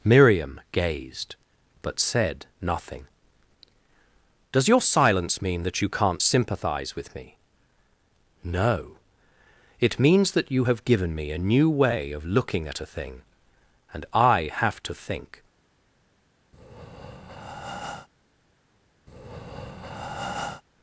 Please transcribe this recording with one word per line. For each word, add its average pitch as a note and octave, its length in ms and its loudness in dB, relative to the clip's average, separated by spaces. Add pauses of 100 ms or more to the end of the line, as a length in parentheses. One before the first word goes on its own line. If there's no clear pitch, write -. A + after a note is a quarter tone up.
Miriam G#2 560 6 (120)
gazed, D2 640 -4 (460)
but - 180 -6
said F#2 480 -2 (140)
nothing. E2 460 -6 (1400)
"Does C3+ 160 2
your A#3+ 140 6
silence G2+ 600 2
mean F2+ 220 -2
that F2+ 180 -4
you G2+ 80 0
can't F2+ 340 0
sympathize E2+ 760 -2
with - 200 -10
me?" - 220 -14 (1080)
"No. F2+ 560 -2 (800)
It - 180 2
means F#3 340 6
that - 180 -2
you B2+ 140 2
have A#2+ 220 0
given F#2 320 2
me D2+ 160 -6
a D#2 60 -4
new A#2+ 320 4
way A#2+ 420 0
of D2+ 140 -10
looking F2+ 420 -2
at - 120 -10
a D#2 60 -8
thing; C2 360 -12 (720)
and - 200 -10
I G#2+ 400 4
have - 300 -2
to - 100 -10
think." - 480 -10 (4000)